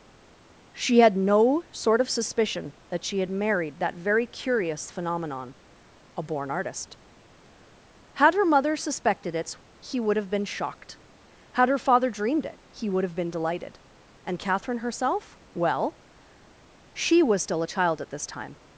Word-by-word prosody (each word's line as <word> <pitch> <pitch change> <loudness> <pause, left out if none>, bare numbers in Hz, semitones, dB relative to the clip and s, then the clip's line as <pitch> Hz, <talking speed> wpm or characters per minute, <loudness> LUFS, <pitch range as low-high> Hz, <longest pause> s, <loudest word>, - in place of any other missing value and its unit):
She 240 -2 +4
had 225 -4 +8
no 215 - +4
sort 225 +1 +2
of 255 0 +1
suspicion 215 - -1
that 175 -2 -6
she 200 -2 -2
had 185 0 -2
married 190 -6 -1
that 175 - -1
very 205 +7 +1
curious 220 -11 -3
phenomenon, 165 -8 -6 0.6
a - - -4
born 145 -4 -6
artist. 185 +6 -6 1.2
Had 300 +4 +7
her 410 +1 +3
mother 300 -2 +4
suspected 220 - -2
it 165 0 -5 0.2
he 260 - -6
would 210 -3 +1
have 210 -3 -2
been 205 -1 -1
shocked. - - -8 0.5
Had 250 0 +5
her 275 +1 +2
father 255 0 +4
dreamed 230 +8 -1
it - - -13
he 225 - -7
would 190 -1 0
have 180 -3 -5
been 175 -1 -3
delighted. 170 0 -5 0.5
And 185 -2 -5
Catherine 200 +7 -2
herself? 255 - -3
well, - - -1 0.9
she 340 +1 +4
was 210 - +3
still 165 -3 -2
a 165 - -2
child 170 -4 0
at - - -10
this - - -6
time. - - -11
205 Hz, 155 wpm, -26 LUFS, 175-245 Hz, 1.2 s, had